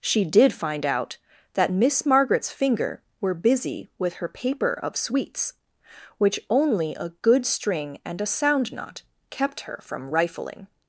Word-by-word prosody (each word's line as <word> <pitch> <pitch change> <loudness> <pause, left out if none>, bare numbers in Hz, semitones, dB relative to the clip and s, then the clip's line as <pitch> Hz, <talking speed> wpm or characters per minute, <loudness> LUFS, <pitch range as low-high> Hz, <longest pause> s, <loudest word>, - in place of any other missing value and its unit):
She 210 -3 +2
did 210 +11 +7
find 150 -2 -4
out 140 - -2 0.4
that - - +2
Miss 255 +10 +3
Margaret's 270 -1 +4
finger 270 -5 -1 0.2
were 190 -2 0
busy 235 +9 0
with 180 -1 -2
her 170 - -5
paper 275 - -2
of - - -4
sweets, 275 0 -2 0.6
which 200 -1 +2
only 225 - +2
a 170 - -7
good 245 +3 +5
string 150 - -2
and 170 - -8
a 210 - -2
sound 280 +2 +1
knot - - -11 0.3
kept 275 +1 -3
her - - -10
from 135 +1 -9
rifling. 170 +5 -2
215 Hz, 155 wpm, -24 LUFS, 170-270 Hz, 0.6 s, did